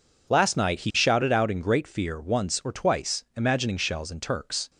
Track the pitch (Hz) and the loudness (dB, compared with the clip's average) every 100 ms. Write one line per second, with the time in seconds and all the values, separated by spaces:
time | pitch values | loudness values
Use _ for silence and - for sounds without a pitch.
0 | _ _ _ 139 190 - 95 87 110 - | _ _ _ 2 4 2 0 0 -2 2
1 | 131 120 135 117 113 92 90 127 - - | 4 4 2 2 2 0 2 0 0 -4
2 | 85 80 78 117 92 - 127 - 185 92 | -4 -4 -2 -2 0 -4 -6 -2 0 0
3 | - - _ - 120 131 123 92 - 80 | -2 -8 _ -2 0 2 0 -2 -2 -4
4 | 80 82 - 76 - - - | -6 -8 -4 -4 -4 -8 -6